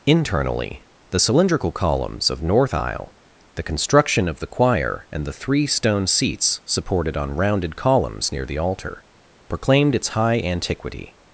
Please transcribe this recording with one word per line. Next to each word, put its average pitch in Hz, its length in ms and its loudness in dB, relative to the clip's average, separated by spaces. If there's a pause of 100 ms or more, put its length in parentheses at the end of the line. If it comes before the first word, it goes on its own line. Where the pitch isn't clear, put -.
Internally, 69 760 0 (260)
the 92 80 2
cylindrical 143 540 2
columns 65 580 -2
of 65 120 -4
north 104 320 2
aisle, 62 400 -4 (420)
the - 80 -4
construction 107 640 2
of 76 100 -8
the - 60 -6
choir, 80 680 0
and 76 140 -4
the 71 80 -6
three 143 320 -2
stone 104 400 0
seats - 580 -2
supported 82 540 -2
on 71 180 -4
rounded 90 400 0
columns 78 560 0
near 67 140 -4
the 69 120 -6
altar, - 460 -6 (460)
proclaimed 139 440 4
its - 160 -2
high 113 300 2
antiquity. 85 760 -6 (160)